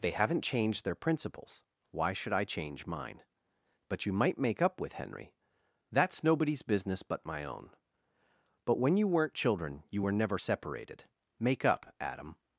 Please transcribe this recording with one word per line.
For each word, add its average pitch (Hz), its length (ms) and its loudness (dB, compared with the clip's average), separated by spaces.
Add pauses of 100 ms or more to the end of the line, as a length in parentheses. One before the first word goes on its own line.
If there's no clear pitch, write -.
"They 87 100 0
haven't 113 320 2
changed 110 400 0
their 90 120 -2
principles. - 680 -4 (280)
Why 82 220 0
should 101 200 -4
I 98 100 2
change 76 440 -6
mine?" 85 360 -8 (640)
"But - 180 -4
you 101 80 0
might 120 240 2
make 120 240 0
up 180 200 0
with - 120 -6
Henry." - 400 -10 (580)
"That's 147 320 2
nobody's 151 400 2
business 98 400 0
but - 220 -4
my 78 200 -6
own." 53 260 -10 (960)
"But 117 140 2
when 143 180 4
you 208 100 4
weren't 165 280 2
children 80 560 0
you 101 120 0
were 98 100 2
never 104 260 2
separated. - 680 -4 (340)
Make 123 260 0
up, - 360 2
Adam." 71 360 -8 (220)